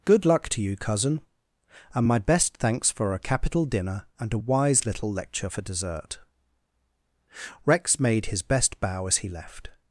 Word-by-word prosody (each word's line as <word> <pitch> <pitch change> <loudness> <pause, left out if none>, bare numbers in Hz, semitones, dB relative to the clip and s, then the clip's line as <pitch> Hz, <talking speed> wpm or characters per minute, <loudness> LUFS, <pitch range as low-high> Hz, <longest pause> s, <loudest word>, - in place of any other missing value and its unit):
Good 205 -1 +5
luck 165 -1 +3
to 110 - -1
you, 100 0 -3
cousin, 130 +10 -1 0.7
and 120 -1 +1
my 120 0 +4
best 160 - +3
thanks 115 +1 +2
for 100 -3 -3
a 95 - -3
capital 160 - -1
dinner 100 -6 -4
and 120 -1 -7
a 115 - 0
wise 130 +2 +3
little 105 +1 -4
lecture 95 -2 -6
for - - -7
dessert." 90 -4 -6 1.5
Rex 155 -1 +4
made 115 -5 +1
his 100 -5 -3
best 130 +3 +2
bow 95 -1 -4
as 95 - +5
he 100 - -8
left 85 -3 -15
115 Hz, 170 wpm, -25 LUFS, 95-135 Hz, 1.5 s, Good